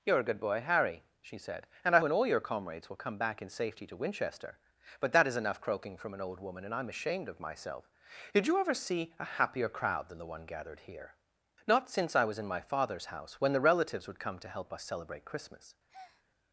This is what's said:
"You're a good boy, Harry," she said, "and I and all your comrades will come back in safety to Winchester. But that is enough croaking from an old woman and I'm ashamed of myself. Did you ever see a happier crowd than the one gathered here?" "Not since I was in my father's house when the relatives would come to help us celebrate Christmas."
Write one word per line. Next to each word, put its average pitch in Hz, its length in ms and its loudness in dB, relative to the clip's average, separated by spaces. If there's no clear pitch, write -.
"You're 170 180 4
a 120 80 0
good 107 100 0
boy, 107 220 0
Harry," 131 420 2
she - 160 -12
said, - 300 -8
"and 175 100 6
I 170 80 12
and 143 80 4
all 226 160 4
your 131 120 6
comrades 90 480 -4
will 98 80 -10
come 110 220 -6
back 110 240 -2
in 95 80 -8
safety 107 380 -6
to 90 80 -12
Winchester. - 640 -6
But 127 120 0
that 165 140 8
is 123 100 -2
enough 107 240 0
croaking 101 380 -4
from 101 160 -8
an 98 60 -10
old 92 180 -6
woman 95 260 -8
and 104 80 -6
I'm 120 160 -4
ashamed 156 400 -4
of 85 120 -12
myself. 78 500 -8
Did 202 140 6
you 349 140 4
ever 359 140 2
see 170 440 -4
a 143 60 -8
happier 123 440 2
crowd 92 420 -2
than 87 80 -12
the 82 120 -10
one 80 160 -10
gathered 78 340 -10
here?" - 360 -14
"Not 254 240 4
since 175 240 0
I 127 100 8
was 107 140 0
in 107 80 -4
my 104 140 -2
father's 120 460 -2
house - 340 -12
when 139 120 4
the 135 80 4
relatives 156 460 4
would 98 140 -10
come 95 180 -4
to 101 100 -12
help 95 240 -8
us 85 120 -10
celebrate 82 400 -6
Christmas." - 500 -12